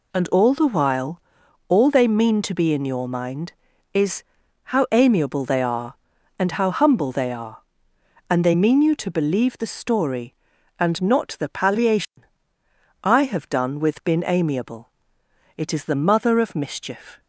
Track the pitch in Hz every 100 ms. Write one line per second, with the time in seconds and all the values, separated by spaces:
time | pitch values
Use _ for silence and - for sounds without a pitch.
0 | _ 185 175 185 226 277 302 202 139 131
1 | 131 175 _ _ _ _ _ 185 269 277
2 | 240 214 226 214 - 175 165 143 139 127
3 | 127 127 127 135 170 _ _ _ _ 196
4 | 202 - _ _ _ _ - 262 - 226
5 | 262 202 139 143 127 131 123 120 117 -
6 | _ _ _ - 180 - 190 175 302 220
7 | 135 131 127 120 113 110 _ _ _ _
8 | _ _ _ 175 175 170 208 269 302 302
9 | 190 165 147 190 247 - 226 - - 226
10 | 147 127 120 _ _ _ _ _ 170 165
11 | 185 262 - - 147 - 190 208 233 214
12 | - _ _ _ _ _ _ _ _ _
13 | 190 247 269 196 - 135 127 147 156 -
14 | - 165 170 180 165 131 - 113 110 _
15 | _ _ _ _ _ - 156 156 - 143
16 | 165 214 240 233 226 160 139 - - 120
17 | - -